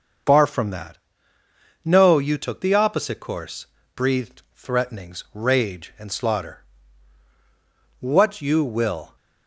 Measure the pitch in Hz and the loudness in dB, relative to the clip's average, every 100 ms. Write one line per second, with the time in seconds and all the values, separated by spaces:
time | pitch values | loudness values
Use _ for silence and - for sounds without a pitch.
0 | _ _ - 147 147 - 107 90 82 - | _ _ 4 4 4 0 -4 -6 -10 -18
1 | _ _ _ _ _ _ _ _ 160 185 | _ _ _ _ _ _ _ _ 2 6
2 | 190 156 143 147 - 110 190 202 214 165 | 6 4 2 -2 -4 -4 0 2 2 -2
3 | - 110 - 92 78 - - _ _ - | -6 -8 -6 -8 -8 -14 -18 _ _ -4
4 | 131 131 117 - _ _ - 123 123 104 | -2 -2 -4 -18 _ _ -2 -2 -2 -8
5 | 87 90 - 104 117 131 107 90 - - | -12 -16 -14 -4 0 2 0 -6 -16 -16
6 | 107 - 117 104 82 - _ _ _ _ | -12 -4 -2 -2 -4 -16 _ _ _ _
7 | _ _ _ _ _ _ _ _ _ _ | _ _ _ _ _ _ _ _ _ _
8 | 127 151 208 - 139 156 135 110 113 82 | 0 2 2 0 -2 0 0 -2 -2 -2
9 | 76 _ _ _ | -10 _ _ _